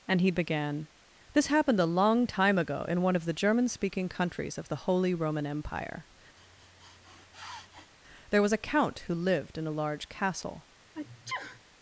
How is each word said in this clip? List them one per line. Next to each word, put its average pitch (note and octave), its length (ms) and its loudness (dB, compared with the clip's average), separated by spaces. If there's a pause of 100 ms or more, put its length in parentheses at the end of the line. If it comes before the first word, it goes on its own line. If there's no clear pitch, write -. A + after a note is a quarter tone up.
And F#3 140 4
he F#3 100 4
began: D#3 560 -2 (460)
"This D4 140 4
happened C#4+ 320 4
a F3 60 6
long G#3+ 420 4
time G3 300 4
ago D3 300 -2
in F3 140 0
one F#3 140 2
of E3 100 0
the E3 80 0
German A3 340 2
speaking F#3 420 -4
countries - 480 -4
of E3 100 -10
the - 200 -6
Holy F#3 260 2
Roman D#3 320 -2
Empire. D3+ 600 -6 (2250)
There G#3 120 4
was G#3 100 4
a A3 40 2
Count - 500 0
who F3 80 -2
lived E3+ 440 0
in D#3+ 80 -4
a D#3 40 -4
large D3+ 380 -4
castle. - 580 -6 (1160)